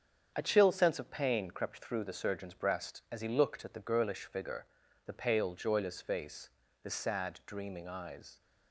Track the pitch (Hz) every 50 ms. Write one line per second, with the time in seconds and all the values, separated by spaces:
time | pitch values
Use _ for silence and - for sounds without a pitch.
0 | _ _ _ _ _ _ _ - 143 - - 208 202 190 170 - 180 170 - -
1 | 123 - - - 143 131 120 110 95 87 - - 120 - - - - - 120 113
2 | 104 95 90 - - 104 95 90 92 90 92 - - 98 95 85 - - - -
3 | _ _ 120 107 110 110 117 135 143 - - - - 104 - 110 - 117 113 117
4 | 113 104 95 - - - - 95 92 - - - - _ _ _ _ _ _ _
5 | _ - 104 - - 120 113 110 104 92 87 - - 113 107 104 98 92 - -
6 | - - 101 90 76 73 - - - - _ _ _ _ _ _ _ 101 - -
7 | - 117 104 98 92 90 85 - _ - 104 101 101 101 95 87 85 90 90 92
8 | 87 82 71 - - - - _ _ _ _ _ _ _